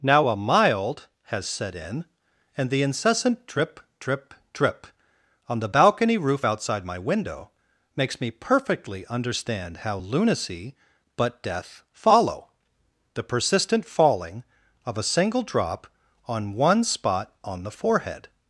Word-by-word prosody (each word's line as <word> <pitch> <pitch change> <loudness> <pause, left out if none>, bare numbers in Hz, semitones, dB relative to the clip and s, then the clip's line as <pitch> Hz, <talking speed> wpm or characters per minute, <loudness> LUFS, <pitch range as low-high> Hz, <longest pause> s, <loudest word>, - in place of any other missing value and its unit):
Now 140 0 +6
a 115 - +1
"mild" 100 +1 +2 0.2
has - - -5
set - - -5
in, 155 +8 -8 0.5
and 135 -3 -1
the 135 +1 +1
incessant 225 - +1
drip, 150 - -3 0.2
drip, 135 +1 -5 0.2
drip - - -1 0.6
on 120 -1 -3
the 110 0 -4
balcony 210 - +6
roof 140 -8 0
outside 105 -1 -1
my 90 0 -8
window 90 - -4 0.5
makes 135 -3 -2
me 120 - -3
perfectly 125 - -1
understand 115 -8 -4
how 105 -2 -5
lunacy 120 - -1 0.4
but 120 0 -2
death - - -8
follow - - +4 0.6
the - - -4
persistent 195 - +1
falling 120 - +2 0.4
of - - -7
a - - -2
single 215 - +2
drop 220 - -3 0.4
on 110 -4 -5
one 175 - +4
spot 95 - -1
on 95 -3 -9
the 105 - -8
forehead. 215 - -2
130 Hz, 135 wpm, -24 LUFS, -, 0.6 s, Now